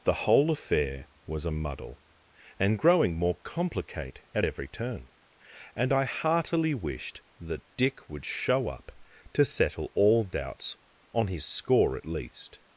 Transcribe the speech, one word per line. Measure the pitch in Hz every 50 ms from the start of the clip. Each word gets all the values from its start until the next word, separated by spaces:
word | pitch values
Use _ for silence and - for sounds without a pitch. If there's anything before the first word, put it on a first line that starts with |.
| _
The | 95 80
whole | - - - 107 131 147 160
affair | 156 - - - 87 76 73 67 67 67 67 - _ _ _
was | - 80 78 76
a | 82
muddle | 78 78 78 73 67 65 62 58 64 - _ _ _ _ _ _ _ - - - -
and | - 98 101 110 -
growing | - 165 180 175 135 92 82
more | 82 87 87 87 - _
complicate | - - 165 180 180 - 98 - - - 80 71 65 - - - _ -
at | 110 95
every | 78 - - 69 -
turn, | - - 113 127 117 76 67 - _ _ _ _ _ _ - - - - - - -
and | - 123 127
I | 135 135 135
heartily | 123 - - - 156 160 170 160 - - 165 160 160 147
wished | 117 92 73 65 64 - - - - _ _ _ _
that | 87 80 80 69 _ _ _
Dick | - 123 135 - - - -
would | 78 71 -
show | - - - - - 127 135 123 85
up | 65 - - - - - - - - - - -
to | - - -
settle | - - - 85 76 - - 78 - _
all | 90 101 104 113 117 107
doubts | 92 85 76 67 60 52 - - - - _ _ _ _ _ _ _
on | - 117 110 95
his | 92 76 -
score | - - - - - 131 120 92 69 65
at | 64 -
least. | 78 82 76 62 58 - - - - - - _ _ _